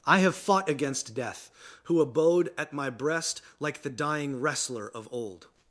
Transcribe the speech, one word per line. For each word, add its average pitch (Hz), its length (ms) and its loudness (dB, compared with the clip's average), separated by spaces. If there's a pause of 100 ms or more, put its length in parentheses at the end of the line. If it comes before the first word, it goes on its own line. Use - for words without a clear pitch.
I 170 140 6
have 185 160 4
fought 190 320 2
against 139 460 -4
Death 113 380 -8 (320)
who 170 180 2
abode 160 560 4
at 151 160 -6
my 139 160 -4
breast 147 520 -4 (180)
Like 151 220 -4
the 143 80 -8
dying 143 500 -2
wrestler 127 500 -2
of 110 220 -12
old. 104 360 -10 (240)